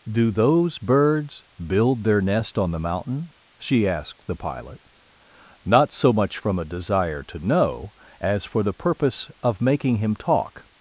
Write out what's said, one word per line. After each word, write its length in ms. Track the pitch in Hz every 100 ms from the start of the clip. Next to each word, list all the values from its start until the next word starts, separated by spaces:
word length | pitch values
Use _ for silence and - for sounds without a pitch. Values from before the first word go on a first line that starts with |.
| -
"Do 220 | 110 113
those 480 | 104 120 165 170 -
birds 640 | 98 131 147 151 147 - _ -
build 380 | 82 95 120 123
their 180 | 104 104
nest 360 | 98 104 107 -
on 140 | 92
the 80 | 82
mountain?" 520 | 85 87 - 135 170 _ _ _
she 280 | - 127 101
asked 400 | 82 - - -
the 80 |
pilot, 460 | 85 85 65 58 - _ _ _ _ _ - - -
not 280 | 90 120 147
so 200 | - 131
much 260 | 110 98
from 240 | - 110 92
a 60 |
desire 580 | 78 87 87 98 87 73
to 140 | - 80
know 540 | 87 170 104 60 107 _ - -
as 240 | 95 104
for 180 | - 113
the 100 | 104
purpose 580 | - 180 165 139 - - -
of 180 | 123 104
making 360 | 123 143 135 117
him 180 | 110
talk. 520 | 107 - 147 - - - _